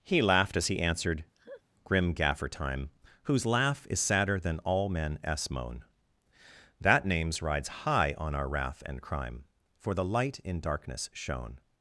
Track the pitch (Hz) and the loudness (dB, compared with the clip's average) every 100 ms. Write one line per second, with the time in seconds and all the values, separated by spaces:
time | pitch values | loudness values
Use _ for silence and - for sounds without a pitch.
0 | - 180 104 92 98 90 - 92 85 85 | 4 4 8 6 6 2 0 0 2 2
1 | 87 78 - _ - - _ _ - 95 | 0 -2 -6 _ -18 -18 _ _ 0 2
2 | 87 - 73 69 71 - 69 67 69 _ | 2 2 0 0 -6 -6 -6 -4 -8 _
3 | - _ - 135 113 120 139 139 - - | -20 _ -2 0 2 2 0 -2 -4 -2
4 | - 98 98 98 85 80 92 92 101 87 | 2 4 4 0 0 -2 0 0 0 -2
5 | 78 76 76 76 - 65 60 58 - _ | -2 -4 -4 -4 -4 -6 -6 -10 -16 _
6 | _ _ _ _ - - - _ 92 135 | _ _ _ _ -20 -20 -20 _ 4 4
7 | 95 85 82 78 78 73 65 - 151 139 | 4 0 0 -2 -2 -2 -4 -6 0 2
8 | 73 - 78 71 67 73 65 - - 67 | 2 0 -4 -2 -2 -2 -4 -6 -10 -10
9 | - 73 62 60 69 _ _ _ 110 92 | -8 -6 -6 -10 -16 _ _ _ -4 -2
10 | 92 113 135 - 95 87 80 73 - 60 | -2 -2 -2 -6 -6 -4 -2 -4 -6 -10
11 | - - - 65 58 65 _ _ | -10 -10 -8 -6 -8 -14 _ _